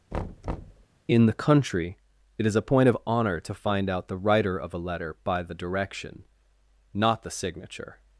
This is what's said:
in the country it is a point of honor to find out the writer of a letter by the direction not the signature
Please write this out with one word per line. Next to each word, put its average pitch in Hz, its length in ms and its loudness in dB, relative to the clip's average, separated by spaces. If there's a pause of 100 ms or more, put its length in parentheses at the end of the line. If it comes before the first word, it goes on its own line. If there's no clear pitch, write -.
(1080)
in 117 160 8
the 107 160 0
country 101 560 2 (400)
it 107 80 0
is 104 80 2
a 107 160 0
point 131 220 6
of 113 180 4
honor 110 360 0
to - 120 -10
find 98 360 0
out 92 180 -4
the 98 80 -6
writer 101 420 2
of 85 160 -8
a 85 100 -6
letter 85 400 -6
by 90 200 -2
the 85 100 -10
direction 92 720 -6 (720)
not 110 260 2
the 85 80 -10
signature - 720 -10 (200)